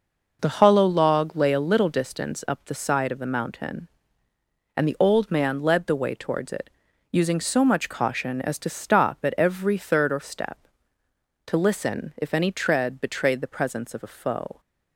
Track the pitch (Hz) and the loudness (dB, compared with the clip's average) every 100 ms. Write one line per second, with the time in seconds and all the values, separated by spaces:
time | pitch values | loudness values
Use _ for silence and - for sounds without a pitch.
0 | _ _ _ _ 156 - 208 202 190 170 | _ _ _ _ -4 6 8 8 4 4
1 | 156 151 156 156 143 139 151 220 190 135 | 4 4 0 0 2 2 2 2 2 0
2 | 131 - 147 151 - 143 - 143 - 139 | -4 -6 -8 -6 -6 -6 -6 -8 -2 0
3 | 131 127 127 127 117 - - - 170 _ | 0 -4 -4 -4 -4 -8 -10 -10 -12 _
4 | _ _ _ _ _ _ _ - 156 - | _ _ _ _ _ _ _ -2 -2 0
5 | 196 214 214 160 139 139 151 175 170 143 | 0 0 0 -2 0 -2 0 0 0 -2
6 | 123 127 - - 151 - - _ _ _ | -2 -6 -6 -8 -6 -10 -10 _ _ _
7 | _ 170 165 170 - 254 269 185 - - | _ -2 0 -2 0 2 4 2 -2 -2
8 | 117 - 127 127 - 151 170 - - 208 | -2 -2 -6 -4 -4 -4 -8 -10 2 4
9 | 110 - 143 - 180 185 196 202 - 156 | 4 0 -4 2 0 0 -2 -2 0 2
10 | 147 139 - - - - _ _ _ _ | 2 -2 -8 -10 -10 -10 _ _ _ _
11 | _ _ _ _ - 165 190 202 123 - | _ _ _ _ -2 2 2 0 -4 -4
12 | 160 - 151 156 180 - - 143 127 131 | -10 -8 -4 0 -2 -2 0 2 0 -4
13 | 135 - 139 131 135 - 135 117 120 123 | -8 0 0 0 -6 -4 -2 -2 -8 -10
14 | 104 - 135 113 50 - _ _ _ | -12 -6 -4 -4 -8 -14 _ _ _